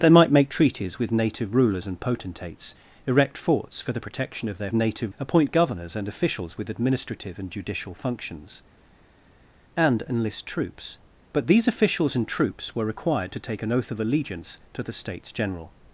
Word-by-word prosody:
They 165 - +8
might 170 -1 +11
make 140 -1 +7
treaties 115 - +1
with 120 -2 -2
native 115 -1 0
rulers 110 -8 +4
and 95 -3 -6
potentates, 90 -8 -5 0.3
erect 140 +2 +4
forts - - 0
for - - -3
the - - -5
protection 115 - -5
of 100 - -6
their 100 0 -5
native, 115 -2 0
appoint 145 +2 +3
governors 90 - +1
and 105 -2 -4
officials 100 - -2
with 105 +1 -6
administrative 115 -5 -2
and 95 -2 -7
judicial 90 - -6
functions, 95 - -7 1.1
and 155 -9 +4
enlist 115 -4 -2
troops, - - -6 0.4
but 145 +1 0
these 225 +7 +7
officials 195 - +3
and 120 -3 0
troops - - -1
were 115 -2 -2
required 110 - -1
to - - -6
take 110 -3 -5
an 110 +2 -1
oath 125 0 0
of 115 - -5
allegiance 110 - -2
to - - -5
the - - -8
States - - -5
General. 95 -7 -4
115 Hz, 175 wpm, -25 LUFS, 100-140 Hz, 1.1 s, might